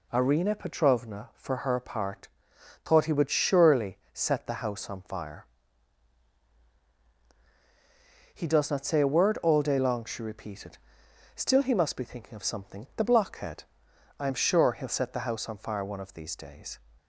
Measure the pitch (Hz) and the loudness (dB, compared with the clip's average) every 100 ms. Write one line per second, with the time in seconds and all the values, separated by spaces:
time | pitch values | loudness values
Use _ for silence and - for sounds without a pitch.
0 | _ 120 127 151 190 208 135 - 147 123 | _ 0 2 2 0 -2 -8 2 4 4
1 | 117 101 120 _ - 127 135 123 - 117 | 0 -10 -12 _ -6 -4 0 -2 -2 -4
2 | 98 101 - _ _ _ - - - 160 | -4 -6 -18 _ _ _ -20 -20 4 4
3 | 156 143 139 - - 180 165 135 101 - | 4 0 2 0 2 6 8 6 0 -8
4 | _ - - 139 - 117 113 101 - 95 | _ -8 -2 -2 -2 -6 -6 -6 -8 -10
5 | - 92 78 80 - _ _ _ _ _ | -6 -6 -6 -10 -18 _ _ _ _ _
6 | _ _ _ _ _ _ _ _ _ _ | _ _ _ _ _ _ _ _ _ _
7 | _ _ _ _ _ _ _ _ _ _ | _ _ _ _ _ _ _ _ _ _
8 | _ _ _ - 156 156 143 139 - 156 | _ _ _ -6 2 2 2 -4 0 2
9 | 139 156 202 214 165 151 147 139 131 120 | 4 4 2 2 2 2 2 2 2 0
10 | 113 - 110 107 107 98 - - _ _ | -6 -8 -8 -8 -12 -12 -14 -18 _ _
11 | _ _ - - - 262 262 214 156 - | _ _ -20 -8 2 2 4 2 0 -2
12 | 127 127 - 107 - 107 98 101 117 - | -8 -10 -12 -10 -6 -8 -10 -14 -12 -4
13 | 214 240 196 - 87 76 - _ _ _ | 2 2 2 -6 -8 -8 -16 _ _ _
14 | _ _ 139 131 - 175 139 - 131 - | _ _ -4 -2 0 4 2 0 -6 -4
15 | 127 123 120 113 - 104 - 104 98 98 | -4 -4 -4 -6 -6 -8 -6 -4 -4 -6
16 | 95 - 80 - 71 73 - - _ - | -8 -12 -12 -12 -12 -14 -16 -16 _ -20